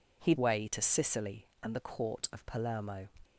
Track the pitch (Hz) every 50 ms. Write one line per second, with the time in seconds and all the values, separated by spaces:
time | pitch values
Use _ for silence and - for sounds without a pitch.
0 | _ _ _ _ - 170 160 127 123 120 110 107 107 104 - - - - - -
1 | 151 - - 117 107 101 101 110 - _ _ _ - 113 113 - - - - -
2 | 120 110 113 - - - - - - - - 117 113 117 113 107 104 101 98 95
3 | 95 98 - - - _ _